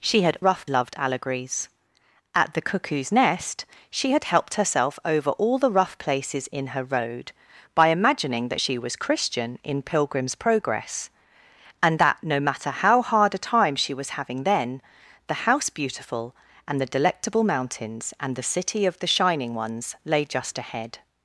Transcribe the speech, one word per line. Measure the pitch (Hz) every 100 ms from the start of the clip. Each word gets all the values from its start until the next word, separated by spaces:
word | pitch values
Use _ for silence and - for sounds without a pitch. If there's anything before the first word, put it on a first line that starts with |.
She | - 226
had | 175 -
rough | 185 185 -
loved | 131 123 -
allegories. | 135 127 135 127 127 - - _ _ _ _ _ _
At | 175 156
the | 160
Cuckoo's | - 190 - 147 131
Nest | 226 214 180 - - - - _
she | - 269
had | 294
helped | - 170 - -
herself | 190 143 131 - 170
over | 156 143
all | - 214 254
the | 254
rough | 190 190 -
places | - 135 - 139 -
in | 143 135
her | 135
road | 127 131 117 120 - _ _ - _ -
by | 160
imagining | 165 226 - 139 117 120
that | -
she | - 123
was | 123 -
Christian | - 311 - - 117 123
in | - 139
"Pilgrim's | - 160 143 139 131
Progress," | - 226 220 - 107 - - - _ _ _ _ _ - _
and | 170 160
that | 156 -
no | 160 143
matter | 143 135 147
how | 135 190 247
hard | 240 220 208
a | 196 -
time | 233 180 139
she | -
was | 135 139 -
having | 135 131
then, | 151 196 120 135 _ _ - - -
the | 151
House | - 285 -
Beautiful | - 139 - - 120 117 _ _ - -
and | 139
the | 131
Delectable | 139 160 - - 226
Mountains | 214 143 127 - 110 113 - -
and | 135 127
the | -
City | - - 214 190
of | -
the | 170
Shining | - 185 160 120
Ones | 117 110 113 - - 151
lay | 151
just | 147 131 - -
ahead. | - 120 113 - _ _